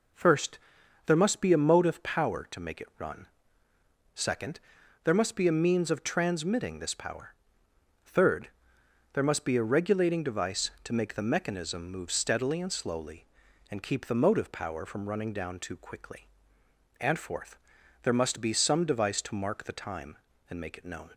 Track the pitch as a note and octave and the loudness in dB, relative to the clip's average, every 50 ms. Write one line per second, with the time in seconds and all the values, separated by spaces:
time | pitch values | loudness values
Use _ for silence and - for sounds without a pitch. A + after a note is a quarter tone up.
0 | _ _ _ - - F3+ D3+ C#3 - - - - _ _ _ _ _ _ _ _ | _ _ _ 4 6 6 6 6 2 -8 -10 -16 _ _ _ _ _ _ _ _
1 | _ - D#3+ D#3+ F#3+ G#3 - - - F#3 F3 D#3 D3 D3+ E3 F3 F3 E3+ D3+ - | _ 2 4 4 6 4 2 0 4 4 6 6 8 8 8 8 6 4 0 -2
2 | _ - - E3+ D#3 A#2+ F2+ F2 - - - F#2+ F2 E2 D#2+ - - - _ _ | _ -4 -2 0 0 0 -2 -6 -8 -12 -12 -10 -8 -10 -10 -10 -14 -16 _ _
3 | E2 D#2 D2 - F#2+ _ _ _ _ _ _ _ _ _ _ _ _ _ _ _ | -10 -10 -10 -12 -18 _ _ _ _ _ _ _ _ _ _ _ _ _ _ _
4 | _ _ _ - - - E2+ - G2 A#2+ E3+ - _ - - - - _ _ _ | _ _ _ -6 -4 -4 -2 -4 -6 -10 -10 -12 _ -20 -20 -20 -20 _ _ _
5 | _ E3 E3 G3+ A3+ - - - F#3 F3 D#3+ D#3+ E3 F3 F3+ F3+ F3 D#3+ D#3+ C#3 | _ 4 4 4 4 2 0 2 2 2 4 4 4 4 4 2 2 0 -2 -2
6 | _ - - F3+ F3 F3 F3 D#3+ D3+ F3+ A3 B3+ E3 E2+ D#2 D#2 D#2+ - - - | _ -4 0 0 0 2 0 -2 -2 -2 -2 -2 -2 -4 -6 -8 -8 -8 -8 -8
7 | - - D#2 D2 - - _ _ _ _ _ _ _ _ _ _ _ _ _ _ | -8 -10 -10 -10 -14 -18 _ _ _ _ _ _ _ _ _ _ _ _ _ _
8 | _ - - E3+ F#3 C#3+ F#2+ - - - _ _ _ _ _ _ _ _ _ _ | _ -2 2 4 6 6 4 2 -6 -16 _ _ _ _ _ _ _ _ _ _
9 | _ _ - C#3 C#3 D3 C#3 - - C3+ B2+ A#2+ A2+ A2 B2+ D#3+ F3 F3 G3+ F#3 | _ _ -2 0 2 2 2 0 0 0 0 2 2 2 2 2 4 2 2 2
10 | F3+ E3+ E3+ E3+ D3+ C#3 G#2+ G#2 F2+ F#2 F#2+ - - - - - - - A#2+ A#2 | 4 2 0 -2 -4 -4 -2 -2 -2 -2 -2 -4 -6 -6 -8 -14 -6 -2 0 0
11 | A2 G#2 - - G2+ A2 C#3 F#3 - - G2+ F#2 E2+ - - F2 E2+ F2 F#2 F#2+ | 0 -2 -4 -4 -2 0 0 -2 -2 -4 -8 -6 -8 -8 -8 -8 -10 -8 -8 -10
12 | F2 - - - - - A2+ A2+ B2+ C3 D#3 E3+ F3+ F#3 - - - G2 E2 E2 | -8 -4 -4 -2 0 0 0 0 0 -2 -2 -4 -4 -6 -8 -6 -6 -6 -6 -6
13 | D#2 D2+ D#2 D#2+ _ _ _ _ _ _ _ _ _ _ G#2 G2+ - - C#3 B2 | -6 -10 -14 -16 _ _ _ _ _ _ _ _ _ _ -10 -10 -4 -4 -4 -4
14 | - - A#2 A#2 C3+ F#3+ A3 D3+ F#2+ - - - F2 E2 D#2+ D#2+ F#2+ - - G#2 | -2 -2 0 4 4 4 4 2 -2 -4 -8 -8 -6 -6 -6 -8 -10 -8 -8 -8
15 | G2+ G2+ G#2+ G#2+ G#2+ A2 G#2 G2+ F2+ F2+ F2+ F#2 - - F#2+ - - - - - | -6 -6 -6 -4 -6 -6 -6 -6 -6 -6 -8 -10 -10 -12 -12 -12 -12 -16 -14 -16
16 | - - - - - _ _ _ _ _ _ _ _ _ _ _ _ _ _ _ | -14 -18 -18 -20 -20 _ _ _ _ _ _ _ _ _ _ _ _ _ _ _
17 | - C3 E3 - - - F2 - - - - _ _ _ _ _ _ - _ _ | -2 0 0 -2 -4 -8 -8 -8 -8 -12 -20 _ _ _ _ _ _ -20 _ _
18 | - C3 A#2+ A#2+ B2+ - - A#2+ A2 A2+ G#2+ - - - D3 D#3+ F3 D#3 C#3 A2+ | 0 2 4 4 2 2 0 -2 -2 0 2 2 2 2 2 2 2 0 2 2
19 | G#2+ G2+ G2+ - - - A2+ G2+ G2 G2 G#2+ - - - - - - G#2+ F#2+ E2+ | 2 0 0 -4 -6 -4 -6 -4 -4 -4 -6 -6 -8 -12 -12 -10 -10 -8 -8 -8
20 | C#2+ D2 - - _ _ _ _ _ _ - F2 E2 D#2+ - - - F2+ F2 D#2 | -10 -12 -16 -20 _ _ _ _ _ _ -10 -10 -8 -10 -12 -14 -12 -12 -12 -12
21 | - - - | -14 -16 -20